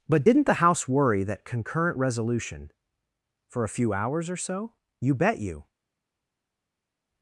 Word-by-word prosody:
But 155 -2 +3
didn't 280 - +6
the - - +5
House 170 -2 +3
worry 130 -8 +2
that 100 -2 -7
concurrent 155 +7 -3
resolution 115 - -3 0.8
for 120 - -4
a 110 - -3
few 120 -4 -1
hours 135 - -3
or 180 - -5
so? 190 +6 -6 0.3
You 140 +4 +1
bet - - +2
you. 85 -8 -9
130 Hz, 140 wpm, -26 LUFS, 105-170 Hz, 0.8 s, didn't